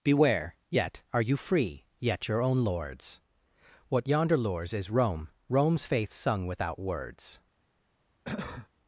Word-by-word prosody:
Beware, 140 - +5 0.2
yet - - 0
are 120 - +4
you 130 +5 +2
free, 125 - 0
yet - - 0
your 110 +2 +1
own 130 0 +3
Lords. 85 - -3 0.7
What 125 0 +1
yonder 160 +3 +4
lures 90 -7 -2
is 100 -3 -3
Rome, 105 -10 +1 0.2
Rome's 145 +4 +3
faith 110 -7 0
sung 95 -5 0
without 90 -2 -4
words. 95 0 -5
115 Hz, 130 wpm, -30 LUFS, 90-135 Hz, 0.7 s, Beware